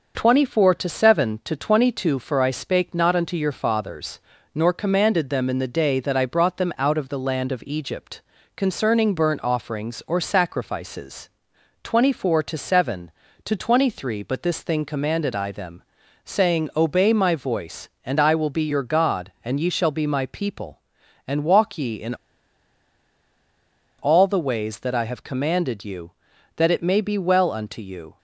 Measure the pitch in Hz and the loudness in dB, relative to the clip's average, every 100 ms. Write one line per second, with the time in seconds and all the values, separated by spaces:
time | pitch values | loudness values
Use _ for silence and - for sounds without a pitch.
0 | _ - 226 262 277 - 190 180 175 - | _ 0 4 4 2 4 4 4 -4 4
1 | 220 185 113 107 - 156 - 214 247 - | 4 6 2 -2 -6 -8 2 4 4 2
2 | 170 139 - 139 131 131 - 185 180 170 | 0 0 0 0 0 -2 0 0 0 0
3 | 170 180 170 170 151 - 123 107 98 80 | 2 2 -2 -2 -4 -2 -2 -2 -4 -10
4 | - - _ _ _ - 165 175 196 196 | -12 -16 _ _ _ 0 0 2 0 2
5 | 214 180 139 135 127 131 131 165 151 131 | 4 2 0 -2 0 -2 -2 0 0 0
6 | 139 131 131 170 175 - 180 - 139 151 | 0 0 0 2 0 0 -4 0 0 0
7 | 135 135 131 131 131 127 - 151 143 104 | -2 -4 -2 -2 -2 -6 -6 -6 -6 -8
8 | _ - _ _ _ - 190 - 220 226 | _ -20 _ _ _ -4 -4 0 2 2
9 | 220 165 156 151 123 123 - 110 110 - | 2 2 0 0 -2 -2 -2 -6 -6 -10
10 | - 175 - 190 175 135 - 90 92 - | -4 -4 2 0 2 -2 -4 -8 -8 -12
11 | 67 - - _ _ _ _ _ - 226 | -12 -16 -20 _ _ _ _ _ -2 2
12 | 269 254 185 160 151 151 - 185 143 92 | 2 2 0 0 0 -8 2 2 2 -4
13 | 85 _ _ _ - 208 - 247 269 - | -10 _ _ _ -4 -4 2 2 2 0
14 | 135 107 101 131 175 165 - 156 147 143 | -4 -4 -4 -2 -2 -4 -2 -2 -2 -2
15 | 147 165 147 110 101 98 87 85 _ _ | -2 0 -2 -2 -4 -6 -10 -12 _ _
16 | _ _ - - 180 170 156 - 160 180 | _ _ -8 0 2 2 0 0 2 4
17 | 202 220 185 160 135 110 82 - - _ | 4 4 2 0 -2 -4 -4 -14 -18 _
18 | - 143 151 160 151 160 156 147 123 156 | -4 2 4 4 0 -2 -2 -2 0 0
19 | 160 95 90 _ 117 139 170 - 165 147 | 2 0 -6 _ -4 -2 -2 0 -2 0
20 | 151 143 131 - - - 82 - _ _ | -2 -2 -4 -4 -6 -6 -12 -14 _ _
21 | _ _ - 147 151 196 214 - 127 110 | _ _ -6 -4 4 4 4 -4 -4 -4
22 | 110 120 _ _ _ _ _ _ _ _ | -6 -8 _ _ _ _ _ _ _ _
23 | _ _ _ _ _ _ _ _ _ _ | _ _ _ _ _ _ _ _ _ _
24 | 143 165 190 190 139 113 107 110 127 120 | 4 4 6 2 0 -2 -2 -4 -4 -2
25 | 113 123 - 131 147 180 151 107 104 92 | -2 -6 -6 -2 0 0 0 -4 -6 -8
26 | 85 _ _ _ _ - 165 175 175 196 | -10 _ _ _ _ 0 2 2 2 0
27 | 208 208 175 185 175 110 107 - 98 90 | 0 -2 2 2 2 -2 -6 -10 -10 -10
28 | 80 _ | -12 _